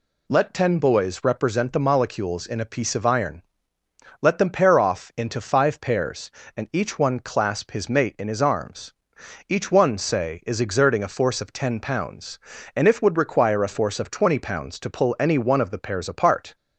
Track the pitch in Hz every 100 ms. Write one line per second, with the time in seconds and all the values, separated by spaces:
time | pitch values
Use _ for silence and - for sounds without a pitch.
0 | _ _ _ 139 156 - 180 170 139 113
1 | 92 87 127 120 127 107 127 151 139 139
2 | 120 - 92 87 - 117 113 - 113 117
3 | 117 123 87 82 _ _ _ _ _ _
4 | - _ 147 175 185 180 185 160 98 92
5 | - - 113 117 - 135 143 - - 110
6 | 76 - - - - - 110 165 208 -
7 | 139 127 - - 104 104 - 110 95 135
8 | 113 - 104 107 143 92 67 - - _
9 | _ _ - - - 196 - 185 165 101
10 | - 104 82 80 - 113 113 95 139 113
11 | 98 - 127 - 104 - 131 113 - 127
12 | 67 50 - - - - - - 175 233
13 | 208 165 151 - 117 104 98 - 107 -
14 | 101 - 202 147 - 90 69 - 117 -
15 | 127 - 147 151 117 139 104 98 - 95
16 | 87 - 170 - - _ _